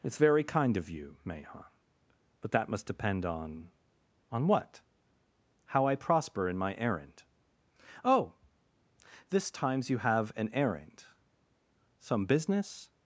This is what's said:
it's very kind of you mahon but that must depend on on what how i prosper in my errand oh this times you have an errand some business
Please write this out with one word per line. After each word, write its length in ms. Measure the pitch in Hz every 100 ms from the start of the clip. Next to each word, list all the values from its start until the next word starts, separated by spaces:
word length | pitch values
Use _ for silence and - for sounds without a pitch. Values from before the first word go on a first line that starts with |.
it's 140 | 131 -
very 280 | 151 151
kind 340 | 151 160 131 101
of 120 | 82
you 280 | 80 71 73
mahon 420 | 95 80 - - - _ _ _ _ _ _ _
but 100 | -
that 180 | 117 110
must 160 | 104 -
depend 400 | 98 107 95 87
on 460 | 82 78 80 90 _ _ _ _ _ _
on 160 | 117 160
what 340 | 202 - - _ _ _ _ _ _ _ _
how 220 | - 139 135
i 80 |
prosper 520 | 135 - 160 - 104 92
in 100 | 92
my 180 | 95
errand 480 | 98 117 85 69 - _ _ _ _ _ _ - -
oh 300 | 247 254 95 _ _ _ _ _ _ _ - - _
this 220 | 190 -
times 380 | - 135 131 123
you 80 | 127
have 320 | 120 113 107
an 140 | - 110
errand 520 | 131 135 80 76 - - _ _ _ _ _ _ _ _ _
some 260 | - 113
business 680 | 95 143 160 196 - - - _